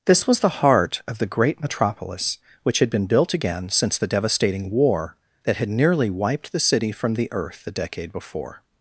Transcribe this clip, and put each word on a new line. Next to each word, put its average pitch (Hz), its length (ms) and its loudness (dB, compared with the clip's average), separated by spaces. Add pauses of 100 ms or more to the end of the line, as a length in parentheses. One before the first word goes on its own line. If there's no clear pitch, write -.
This - 200 6
was 247 140 2
the 208 100 2
heart 127 580 4
of 117 120 -10
the 113 80 -2
great 117 340 0
metropolis - 760 -4 (240)
which 123 160 0
had 123 100 4
been 101 180 0
built 117 280 2
again 90 360 -4
since - 300 0
the 104 80 0
devastating 98 640 0
war 107 460 0 (260)
that 110 140 0
had 107 120 -2
nearly 131 400 2
wiped 101 440 -4
the 170 80 -2
city 110 320 0
from 113 220 -2
the 117 180 -2
Earth 85 340 -6
a - 40 -8
decade 85 420 -8
before. - 500 -10 (200)